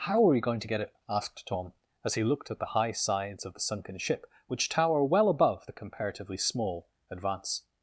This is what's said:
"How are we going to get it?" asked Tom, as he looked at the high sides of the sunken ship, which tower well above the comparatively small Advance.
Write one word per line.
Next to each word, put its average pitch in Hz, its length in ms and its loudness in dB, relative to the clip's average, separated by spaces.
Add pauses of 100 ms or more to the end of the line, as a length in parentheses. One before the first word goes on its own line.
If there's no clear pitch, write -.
"How 214 200 6
are 185 40 8
we 127 120 6
going 117 200 0
to - 60 -10
get 107 140 0
it?" - 140 -6 (120)
asked - 380 -4
Tom, 90 280 -4 (300)
as 120 120 0
he 113 80 0
looked - 260 0
at 110 80 -6
the - 160 -4
high 113 180 2
sides 98 540 -2
of 95 80 -8
the - 60 -18
sunken 95 400 -6
ship, - 260 -2 (220)
which - 200 -2
tower 160 360 2
well 190 260 6
above 135 380 2
the - 80 -12
comparatively 101 640 -6
small 95 500 -4 (240)
Advance. 95 520 -6 (200)